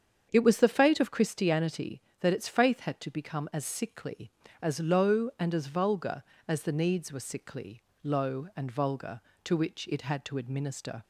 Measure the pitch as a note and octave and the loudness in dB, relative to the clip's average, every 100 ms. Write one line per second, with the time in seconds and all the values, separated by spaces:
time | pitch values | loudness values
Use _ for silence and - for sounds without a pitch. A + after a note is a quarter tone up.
0 | _ _ _ A3 A#3 G3+ A#3 - C#4+ D#4 | _ _ _ 6 6 6 4 6 6 6
1 | C4 - - - F3 D#3+ E3 - - - | 0 2 0 2 2 2 0 -4 -8 -10
2 | _ _ F3+ F#3 - - B3+ A#3 - - | _ _ 0 0 0 4 4 4 -4 -6
3 | - D3+ - D3+ C#3+ D#3 - - A3+ - | -8 -8 -6 -6 -4 -6 -6 -6 -6 -6
4 | D3 - A2+ _ - - E3+ C#3+ D#3+ F3+ | -12 -12 -16 _ -20 -4 -4 -2 2 4
5 | G3 G#3+ A#3 - E3+ E3 C#3 E3 G3 G3 | 4 2 0 -2 -2 0 -2 -2 0 0
6 | - - _ _ - D#3 - D3 E3+ F3+ | -4 -8 _ _ -6 -4 -2 0 0 0
7 | D#3 C#3 - C#3 - C3 G2 A#2 _ _ | -4 -12 -10 -12 -10 -12 -12 -16 _ _
8 | D3 C#3+ C3+ C3 D#3 - C3+ A#2+ C#3 C3+ | -2 0 0 -4 -8 -8 -6 -2 -2 -2
9 | - A#2 _ _ - E3 D#3+ - - D3 | -8 -12 _ _ -2 0 0 -4 -6 -6
10 | C3 C#3+ - C#3 A#2+ C3+ C#3+ - - A#2 | -2 -4 -4 -8 -4 -4 -4 -6 -10 -10